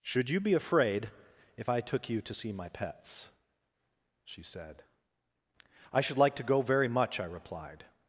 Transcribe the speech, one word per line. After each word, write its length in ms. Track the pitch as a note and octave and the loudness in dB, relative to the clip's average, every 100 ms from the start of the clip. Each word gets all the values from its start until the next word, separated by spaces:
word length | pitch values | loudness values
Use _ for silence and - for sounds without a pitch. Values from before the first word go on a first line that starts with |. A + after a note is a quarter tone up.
"Should 280 | - B2+ B2 | 0 0 0
you 100 | F3+ | 0
be 140 | G#3 | 4
afraid 580 | E3 - E3 A#2 G2+ A2 - - _ _ - | 2 4 4 4 2 -4 -14 -20 _ _ -6
if 140 | A#2 | -2
I 120 | A#2+ | -2
took 280 | - C3+ - | 0 -4 -2
you 120 | A2+ | -4
to 140 | - | -4
see 200 | G#2+ A2+ | -8 -6
my 160 | G2 F2 | -8 -10
pets?" 640 | - F#2 - - - - _ _ _ _ _ _ _ _ _ | -8 -8 -8 -14 -14 -16 _ _ _ _ _ _ _ _ _
she 180 | - - | -20 -14
said. 400 | E2+ F#2 D#2+ D2+ _ _ _ _ _ _ _ _ - _ - | -10 -10 -12 -16 _ _ _ _ _ _ _ _ -20 _ -2
"I 80 | C3+ | 0
should 180 | C#3 C3+ | 0 4
like 160 | C#3+ | 4
to 80 | - | 4
go 200 | B2+ C3+ | 2 2
very 260 | B2+ C3+ C3 | 4 2 4
much," 320 | A#2+ A#2 - | 2 2 0
I 60 | F2 | -6
replied. 580 | F2 - E2+ D2+ D#2 - _ | -8 -10 -10 -10 -16 -20 _